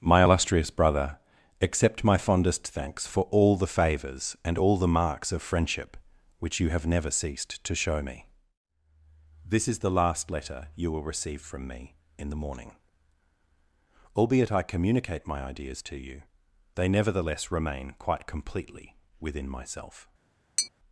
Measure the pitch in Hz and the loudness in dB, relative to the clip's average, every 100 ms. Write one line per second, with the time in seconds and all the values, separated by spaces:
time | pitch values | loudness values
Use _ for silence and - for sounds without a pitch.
0 | 85 87 90 92 - 87 78 - 80 73 | 8 8 10 6 4 2 0 2 4 4
1 | 69 - _ _ _ _ 92 - 110 - | -2 -8 _ _ _ _ -2 2 2 4
2 | 107 95 - 92 90 - - - 69 - | 4 4 4 4 4 0 -6 -8 -10 -10
3 | - - - 104 101 98 92 - 82 73 | -4 -2 2 6 6 6 2 2 2 2
4 | 69 65 - - 85 85 95 98 90 82 | -4 -10 -10 -6 -4 2 2 4 4 2
5 | 85 71 - 82 - 87 82 - - - | 2 -2 -6 -8 -2 -2 0 -4 -10 -18
6 | - _ _ _ 85 - 87 85 80 87 | -20 _ _ _ -8 -2 -2 0 0 0
7 | 76 - 80 69 - - - 85 - 76 | 0 -4 -6 -8 -12 -10 -6 -4 -2 -2
8 | 69 60 - _ _ _ _ _ _ _ | -4 -12 -20 _ _ _ _ _ _ _
9 | _ - _ - 92 107 120 110 98 92 | _ -20 _ -20 -2 0 0 -2 0 2
10 | 87 82 - 78 - 65 73 - 85 78 | 2 0 -6 -8 -8 -12 -14 -4 -4 -2
11 | 73 76 78 71 - 69 65 62 65 _ | -6 -8 -8 -10 -12 -12 -12 -12 -18 _
12 | _ - 71 76 73 65 - - _ _ | _ -12 -8 -6 -8 -10 -16 -20 _ _
13 | _ _ _ _ _ _ _ _ _ _ | _ _ _ _ _ _ _ _ _ _
14 | _ - 117 127 117 98 85 87 92 127 | _ 0 4 4 4 0 0 0 2 2
15 | - 82 - 71 67 65 67 65 - 69 | -2 -8 -6 -8 -8 -10 -12 -12 -12 -14
16 | 65 67 - _ _ _ _ - 92 101 | -14 -16 -20 _ _ _ _ -2 2 2
17 | 104 95 82 76 - 85 80 67 67 - | 2 0 -2 -6 -4 -2 -2 -4 -10 -8
18 | - 80 - 80 - 98 - - - _ | -4 -4 -6 -10 -8 -10 -10 -18 -20 _
19 | _ _ 78 71 67 64 - - - - | _ _ -8 -6 -8 -10 -12 -14 -16 -20
20 | - _ _ _ _ - - _ _ | -20 _ _ _ _ -6 -6 _ _